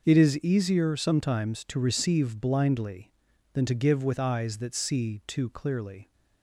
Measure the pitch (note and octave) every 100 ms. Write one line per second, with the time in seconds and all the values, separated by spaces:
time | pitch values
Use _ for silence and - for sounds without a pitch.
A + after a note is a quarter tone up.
0 | - D#3 D#3 C#3+ E3+ G3 F#3 F#3 D#3+ D3
1 | - D#3 C#3+ A#2 G#2+ A2 - C#3 B2 -
2 | - E3 B2+ A2 B2+ C3+ C#3 B2+ G#2+ F#2
3 | - _ _ _ _ C#3 B2 A#2+ C#3+ C#3+
4 | C3+ B2+ C3 A#2+ A2+ G#2+ A#2+ - - C#3
5 | A2+ G#2 - - A#2+ - D3 B2+ G2+ G2
6 | G2+ _ _ _